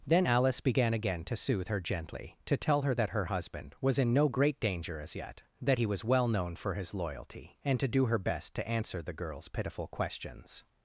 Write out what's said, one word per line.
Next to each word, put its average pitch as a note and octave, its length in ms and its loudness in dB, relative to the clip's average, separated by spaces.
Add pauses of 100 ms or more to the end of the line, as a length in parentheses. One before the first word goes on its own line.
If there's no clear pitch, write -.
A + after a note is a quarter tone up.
Then E3+ 200 4
Alice B2+ 380 4
began A#2+ 320 4
again G2 320 0
to A2+ 100 -2
soothe G2+ 320 2
her G2+ 140 0
gently, D#2+ 640 -6
to D3 100 2
tell D3 280 2
her C3+ 120 2
that A2+ 140 2
her G2 160 0
husband E2+ 560 -6
was C3 180 2
in A#2+ 160 4
no D3 140 6
great C#3 320 2
danger F2 400 -2
as D2+ 160 -8
yet, - 260 -10 (180)
that B2 200 2
he A#2 80 2
was G2+ 180 0
well B2 240 4
known F2+ 260 0
for F#2+ 200 -4
his F#2 200 -4
loyalty, D2 680 -6
and C3+ 160 2
to C#3 80 0
do C3 180 4
her A2+ 120 2
best F2 380 -2
to - 120 -4
answer A2 340 -2
the D#2 120 -6
girl's D#2 340 -6
pitiful - 400 -6
questions. - 760 -8 (200)